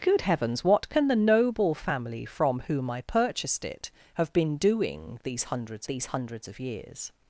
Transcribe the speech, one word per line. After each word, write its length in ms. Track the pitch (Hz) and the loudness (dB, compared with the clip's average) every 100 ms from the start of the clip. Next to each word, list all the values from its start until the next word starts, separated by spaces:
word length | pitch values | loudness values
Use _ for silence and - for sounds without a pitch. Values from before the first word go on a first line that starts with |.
Good 200 | - 403 | 4 2
heavens, 420 | - 165 117 120 | 2 2 0 0
what 260 | 175 202 - | 4 4 4
can 200 | 302 277 | 2 4
the 60 | |
noble 600 | 233 214 220 247 226 190 | 4 6 6 4 2 0
family 500 | 156 - 139 117 113 | 2 -2 -4 -4 -8
from 360 | 117 - 147 127 | -10 0 2 2
whom 280 | - 143 127 | -2 -2 -2
I 120 | 123 | -6
purchased 640 | - 226 240 - - - | 0 2 2 -2 -4 -4
it 280 | - - - _ - | -6 -10 -14 _ -10
have 180 | - 165 | -2 2
been 240 | 175 160 147 | 2 2 2
doing 640 | 196 226 131 73 80 117 | 2 2 -2 -4 -12 -10
these 220 | 135 123 | -8 -6
hundreds 420 | - 127 113 110 - | -4 -4 -6 -10 -6
these 200 | 131 - | -6 -4
hundreds 400 | 131 120 113 - | -6 -6 -10 -12
of 120 | 98 | -8
years! 520 | 131 104 - - - _ | -8 -8 -10 -14 -14 _